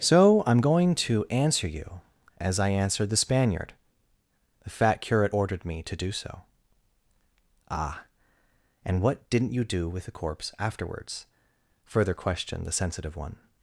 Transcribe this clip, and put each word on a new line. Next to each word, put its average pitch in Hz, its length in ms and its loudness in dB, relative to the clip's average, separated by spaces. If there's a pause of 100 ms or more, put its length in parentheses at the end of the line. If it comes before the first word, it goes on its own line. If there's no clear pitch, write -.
So 202 460 8
I'm 120 140 6
going 170 340 4
to 110 340 0
answer 139 380 0
you 78 340 -10 (380)
as 92 200 0
I 98 100 2
answered 98 420 0
the 110 40 -2
Spaniard: 123 580 0 (880)
the - 80 -14
fat 110 280 2
curate 104 340 2
ordered 98 320 -2
me 82 180 -6
to - 140 -8
do 95 160 -4
so." - 300 -12 (1300)
"Ah! 80 360 -6 (800)
And 92 180 0
what - 260 -2
didn't 120 240 2
you 123 120 -2
do 85 240 -2
with 90 160 -8
the - 80 -12
corpse - 440 -8
afterwards?" - 720 -8 (580)
further 95 300 0
questioned 85 500 -4
the 85 60 -6
sensitive 85 460 -4
one. 69 220 -10 (240)